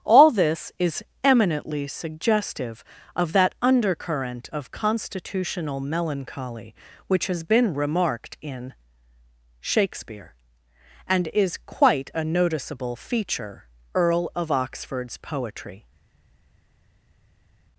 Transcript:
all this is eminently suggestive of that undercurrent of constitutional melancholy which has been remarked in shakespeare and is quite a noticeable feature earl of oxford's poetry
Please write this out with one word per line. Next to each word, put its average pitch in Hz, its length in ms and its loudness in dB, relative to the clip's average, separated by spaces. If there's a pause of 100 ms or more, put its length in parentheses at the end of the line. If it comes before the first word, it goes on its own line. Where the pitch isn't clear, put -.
all 277 280 10
this 165 480 0
is 175 240 -2 (200)
eminently 160 640 2
suggestive 156 960 -4 (320)
of 165 180 0
that 185 280 4
undercurrent 165 880 0
of 147 200 -8
constitutional 180 1080 -4
melancholy 139 920 -6 (360)
which 185 180 0
has 175 160 -4
been 220 320 2
remarked 147 680 -2
in 131 340 -10 (840)
shakespeare - 760 -4 (720)
and 180 280 0
is 196 240 0
quite - 580 2
a 160 80 -2
noticeable 156 720 -2
feature 120 680 -6 (280)
earl 170 440 0
of 160 160 -2
oxford's 127 640 -4
poetry 110 680 -8 (1900)